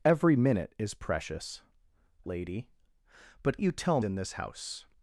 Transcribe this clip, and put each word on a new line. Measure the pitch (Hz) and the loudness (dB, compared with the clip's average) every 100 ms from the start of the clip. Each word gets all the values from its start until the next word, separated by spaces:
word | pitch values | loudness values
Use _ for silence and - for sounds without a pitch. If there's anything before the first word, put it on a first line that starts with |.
Every | 151 160 170 | 4 6 6
minute | 139 131 104 - - | 6 6 2 -2 -6
is | 107 | -8
precious.... | - - 78 - 78 - - _ _ _ _ _ _ - | -6 -4 -4 -4 -10 -10 -16 _ _ _ _ _ _ -8
Lady... | 90 90 92 - _ _ _ _ - - _ | -8 -6 -8 -10 _ _ _ _ -20 -20 _
but | 143 - | -4 0
you | 196 | -2
tell | - - 151 | 0 0 0
in | 107 95 | 0 -2
this | 95 | -6
house?" | - 53 - - - _ _ | -8 -10 -10 -14 -14 _ _